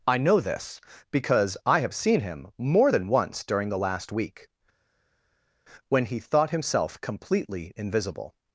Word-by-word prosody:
I 125 0 +5
know 175 +11 +5
this, - - -6 0.3
because - - +2
I - - +5
have - - -3
seen 225 -1 +2
him 75 -6 -9
more 170 - +5
than 95 - +1
once 130 +1 +1
during 100 +1 -1
the 100 -2 -3
last 95 -1 -3
week, - - -6 1.4
when 130 -2 +3
he 120 -1 -5
thought 150 +7 +2
himself 165 -2 -1
completely 100 - -4
invisible. 105 -2 -4
120 Hz, 150 wpm, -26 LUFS, 100-155 Hz, 1.4 s, I